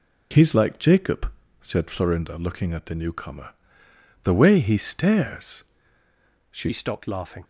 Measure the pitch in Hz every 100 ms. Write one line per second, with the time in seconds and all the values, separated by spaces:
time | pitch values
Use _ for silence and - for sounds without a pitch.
0 | _ _ _ 147 160 113 101 - 151 185
1 | - - - - _ _ - 90 80 -
2 | 90 85 80 80 87 - 90 80 - 82
3 | 82 - - 69 69 _ _ _ _ _
4 | _ _ - 90 165 202 104 107 - -
5 | 185 220 147 - - - _ _ _ _
6 | _ _ _ _ _ - 85 - - 104
7 | - 95 90 -